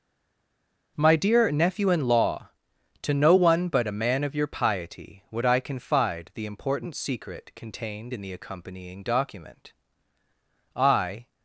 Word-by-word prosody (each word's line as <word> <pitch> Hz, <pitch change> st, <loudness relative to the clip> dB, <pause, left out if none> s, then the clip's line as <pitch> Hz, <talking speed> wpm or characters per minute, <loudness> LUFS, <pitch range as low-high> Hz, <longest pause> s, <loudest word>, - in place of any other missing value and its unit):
"MY 160 Hz, +2 st, +6 dB
DEAR 225 Hz, +5 st, +3 dB
NEPHEW 180 Hz, +6 st, +1 dB
IN 155 Hz, -7 st, +1 dB
LAW, 120 Hz, -1 st, +2 dB, 0.6 s
To 145 Hz, -, -1 dB
no 150 Hz, +5 st, +6 dB
one 175 Hz, -1 st, +5 dB
but 125 Hz, -7 st, +1 dB
a 105 Hz, 0 st, -5 dB
man 125 Hz, +5 st, 0 dB
of 145 Hz, 0 st, -4 dB
your 150 Hz, 0 st, 0 dB
piety 95 Hz, -, -4 dB
would 115 Hz, +2 st, -2 dB
I 125 Hz, +1 st, +4 dB
confide 115 Hz, -, -2 dB
the 110 Hz, -, -7 dB
important 135 Hz, -, -5 dB
secret 130 Hz, -6 st, -7 dB
contained 110 Hz, +1 st, -9 dB
in 115 Hz, -5 st, -6 dB
the 95 Hz, -1 st, -8 dB
accompanying 95 Hz, +1 st, -12 dB
document. 120 Hz, -, -4 dB, 1.0 s
I 100 Hz, +6 st, +1 dB
125 Hz, 135 wpm, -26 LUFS, 105-150 Hz, 1.0 s, MY